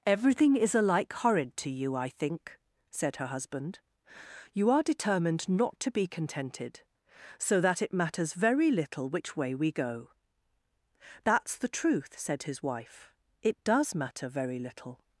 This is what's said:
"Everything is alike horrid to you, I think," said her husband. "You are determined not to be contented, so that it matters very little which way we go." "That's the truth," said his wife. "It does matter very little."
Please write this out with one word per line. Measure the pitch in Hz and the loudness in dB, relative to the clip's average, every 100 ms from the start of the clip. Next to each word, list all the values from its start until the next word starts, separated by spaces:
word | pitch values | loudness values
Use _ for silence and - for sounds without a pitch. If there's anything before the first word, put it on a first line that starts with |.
"Everything | - 202 254 254 302 | 2 4 4 6 6
is | 269 214 | 6 4
alike | 233 208 180 - | 4 4 2 0
horrid | - 247 202 127 - | 0 2 2 0 -6
to | 147 | -6
you, | 131 135 | -4 -2
I | 131 127 | -2 -4
think," | _ 147 165 - - _ _ _ | _ -4 -4 -10 -20 _ _ _
said | - 147 - | -4 -4 -2
her | 127 | -6
husband. | 131 - 139 147 - _ _ _ - - - - | -6 -6 -6 -6 -10 _ _ _ -20 -20 -20 -8
"You | 196 208 | 0 4
are | 277 | 4
determined | 320 294 214 185 170 165 - | 2 0 0 2 2 0 0
not | 185 240 _ | 0 0 _
to | 262 | -4
be | 220 190 | -2 -2
contented, | - 156 - 135 - 120 - _ _ _ - - - | -4 -6 -6 -8 -8 -12 -12 _ _ _ -20 -20 -8
so | - 196 | 0 4
that | 185 180 | 4 0
it | - | -2
matters | 185 165 - 160 | 0 -2 -2 -4
very | 180 220 269 320 | 0 2 4 4
little | 214 147 - 131 | 2 -2 -6 -4
which | 131 - 160 | -4 -6 -4
way | 131 | -4
we | 131 156 | 0 -2
go." | 151 123 117 120 _ _ _ _ _ _ _ _ _ - - | 0 -4 -6 -12 _ _ _ _ _ _ _ _ _ -20 -4
"That's | - 165 - | 0 0 0
the | - 247 | -6 -6
truth," | - 330 220 - - | 0 2 0 -2 -12
said | - 143 | -6 -6
his | - 135 | -6 -6
wife. | 139 120 - - - _ _ _ | -6 -6 -10 -20 -20 _ _ _
"It | 220 - | -2 0
does | - 240 294 | 2 2 2
matter | 160 131 - 131 | -2 -6 -8 -8
very | 139 127 127 | -4 -4 -6
little." | 123 - 123 127 _ _ | -8 -12 -16 -16 _ _